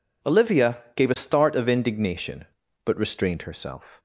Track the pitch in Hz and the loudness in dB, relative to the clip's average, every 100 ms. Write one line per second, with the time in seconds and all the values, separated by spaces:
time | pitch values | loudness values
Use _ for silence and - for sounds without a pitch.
0 | _ _ - 185 233 165 120 120 - - | _ _ 0 2 4 4 2 0 -12 0
1 | 127 127 - 147 151 135 120 123 117 107 | 0 2 0 2 2 2 0 0 0 -2
2 | 101 85 - 67 - _ _ _ - 107 | -4 -4 -8 -10 -18 _ _ _ -6 -2
3 | 107 - 92 82 - - 71 65 - - | -2 0 -2 -4 -10 -10 -10 -12 -20 -20